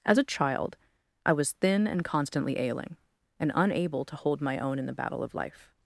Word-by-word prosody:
As 210 +4 +7
a 275 - +8
child, - - -1 0.5
I 165 - +7
was 145 -3 +2
thin 195 +3 +4
and 180 -4 -1
constantly 145 -3 0
ailing, 125 +6 -3 0.4
and 155 -2 +1
unable 170 -6 +2
to 150 - -11
hold 145 0 -1
my 135 -1 0
own 135 0 -2
in 130 - -3
the - - -5
battle - - -4
of - - -6
life. - - -8
150 Hz, 205 wpm, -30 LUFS, 135-175 Hz, 0.5 s, a